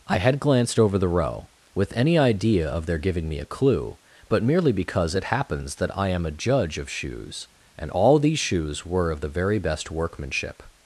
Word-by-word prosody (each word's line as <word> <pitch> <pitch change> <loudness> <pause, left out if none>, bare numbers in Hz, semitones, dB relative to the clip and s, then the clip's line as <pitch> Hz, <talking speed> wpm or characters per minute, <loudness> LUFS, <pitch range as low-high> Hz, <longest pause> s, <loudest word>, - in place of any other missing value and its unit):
I - - +2
had 130 +3 +3
glanced 125 -5 +3
over 105 -3 +5
the 95 -1 +1
row, 85 -3 -2 0.2
with 100 +4 -2
any 155 +9 +4
idea 110 - +3
of 80 +2 -5
their 85 -1 -1
giving 85 0 -3
me 75 -2 -6
a 75 - -8
clue, - - 0 0.3
but - - +2
merely 150 +3 +4
because 90 -4 -2
it - - -1
happens 70 -1 -3
that - - -4
I 100 0 0
am 90 -2 -2
a 80 - -4
judge 100 - 0
of 70 -2 -8
shoes, - - -8 0.3
and - - -9
all 145 +4 +6
these 150 +1 +2
shoes 85 -6 -2
were 90 -1 -1
of 75 -1 -7
the 75 - -5
very 95 +7 0
best 80 -4 -4
workmanship. 80 +1 -5
90 Hz, 205 wpm, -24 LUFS, 80-120 Hz, 0.3 s, all